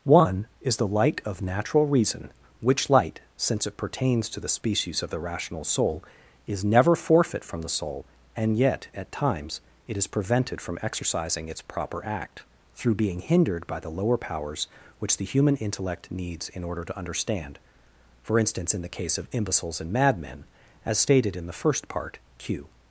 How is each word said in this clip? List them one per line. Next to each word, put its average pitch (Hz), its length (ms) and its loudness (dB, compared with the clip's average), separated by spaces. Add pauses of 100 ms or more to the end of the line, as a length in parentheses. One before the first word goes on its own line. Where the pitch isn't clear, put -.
One 117 440 6 (120)
is - 180 -2
the 113 100 2
light 107 380 2
of 101 180 -4
natural 104 420 0
reason, 139 460 2 (280)
which 131 300 2
light, 127 320 4 (160)
since - 300 0
it 101 100 -8
pertains 120 520 0
to - 100 -10
the - 100 -4
species - 540 -2
of 82 80 -6
the 85 80 -4
rational 85 440 -6
soul, 85 400 0 (440)
is 101 180 -4
never 131 300 8
forfeit - 480 4
from 82 180 -8
the 80 80 -6
soul, - 380 -4 (280)
and 110 220 0
yet, 127 380 2
at 95 160 -10
times, 82 500 -2 (260)
it 107 100 -4
is 98 100 0
prevented 113 520 0
from 87 220 -6
exercising 82 680 -4
its 80 120 -8
proper - 420 -6
act, - 420 -8 (280)
through 117 220 0
being 92 240 -2
hindered 117 480 2
by 80 120 -6
the 80 120 -10
lower 104 260 0
powers 76 480 -6 (320)
which - 200 -2
the 101 80 -4
human 143 320 2
intellect 95 520 -6
needs 87 400 -6
in 90 140 -8
order 85 200 -6
to - 140 -8
understand, 87 640 -4 (640)
for 110 160 2
instance 98 340 0
in 92 80 -2
the 85 80 -10
case - 300 -2
of 90 120 -8
imbeciles 92 480 -2
and 82 140 -6
madmen, 87 520 0 (380)
as 107 140 0
stated 113 380 4
in 85 100 -8
the 85 80 -8
First - 340 0
Part - 300 -6 (220)
(Q. 71 320 -6 (180)